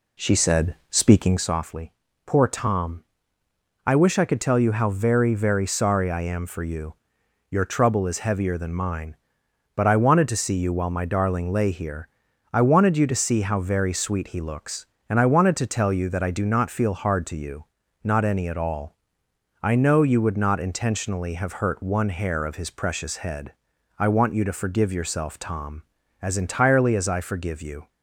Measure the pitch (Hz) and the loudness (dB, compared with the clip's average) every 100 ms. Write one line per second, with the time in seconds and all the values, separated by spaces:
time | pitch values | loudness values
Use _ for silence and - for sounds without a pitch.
0 | _ _ - 101 - 82 85 - _ - | _ _ 0 2 4 2 0 -6 _ 2
1 | - 101 92 92 - 82 - 80 82 _ | 8 8 6 0 -2 -4 -6 -12 -14 _
2 | _ _ - 147 120 - 110 95 85 85 | _ _ -2 2 2 0 -2 -2 -4 -8
3 | _ _ _ _ _ _ _ _ - 139 | _ _ _ _ _ _ _ _ 0 2
4 | 180 - 170 135 - 123 117 107 110 98 | 4 2 0 -2 0 2 2 2 -2 0
5 | 117 120 120 107 107 101 95 - 104 98 | 2 2 2 2 0 0 -2 0 0 2
6 | 92 85 85 87 87 - 85 82 78 - | 0 -2 -4 -4 -6 -6 -6 -6 -8 -14
7 | _ _ _ _ _ 98 92 - 120 110 | _ _ _ _ _ -2 -2 2 2 4
8 | 92 85 113 98 95 85 85 87 92 82 | -2 -2 -2 0 0 -2 -4 -4 -4 -4
9 | 80 - _ _ _ _ _ - 104 107 | -8 -16 _ _ _ _ _ 0 4 4
10 | 123 165 143 107 - 95 90 87 90 87 | 6 4 2 -2 -2 0 0 0 -2 -2
11 | 87 95 95 90 87 101 104 82 78 76 | -2 0 0 0 -2 0 0 -2 -8 -10
12 | - _ _ _ _ 113 123 160 196 151 | -14 _ _ _ _ 2 6 6 6 4
13 | 143 135 - 117 98 101 90 98 95 90 | 0 0 0 0 0 -2 0 0 0 -2
14 | - 101 87 90 78 76 - - - _ | -2 -4 -4 -8 -8 -10 -10 -14 -14 _
15 | _ 113 123 156 190 170 131 - 101 95 | _ 2 4 4 4 2 -4 -2 0 0
16 | 92 92 92 87 101 117 120 - 113 95 | -2 -2 -2 -2 0 0 -2 -2 -2 0
17 | 104 95 80 80 73 71 - _ _ _ | -2 -2 -2 -8 -10 -12 -16 _ _ _
18 | 104 110 107 98 85 82 82 76 73 _ | 0 0 2 0 -2 -4 -4 -6 -10 _
19 | _ _ _ _ _ _ 101 120 139 151 | _ _ _ _ _ _ 0 2 4 4
20 | 147 120 110 101 101 98 92 - 117 107 | 4 4 2 2 0 0 -2 -2 -2 -2
21 | - 92 87 85 95 - 101 82 95 107 | -4 -4 -4 -6 -8 -4 -4 -2 -2 -2
22 | 107 85 101 80 76 76 85 - 92 - | -2 -2 -2 -2 -4 -6 -10 -4 -4 -4
23 | 78 - 90 73 73 _ _ _ _ - | -8 -8 -8 -8 -12 _ _ _ _ -2
24 | 104 107 117 107 98 - 98 98 104 92 | 2 2 2 0 -2 -4 -4 0 0 -2
25 | 82 87 78 - - 80 73 76 _ _ | -4 -6 -8 -10 -10 -8 -8 -14 _ _
26 | _ _ 95 98 92 - 131 135 127 107 | _ _ -6 -4 -4 2 4 6 4 0
27 | 92 90 - 95 85 78 78 71 - _ | 0 -4 -4 -6 -6 -8 -10 -12 -16 _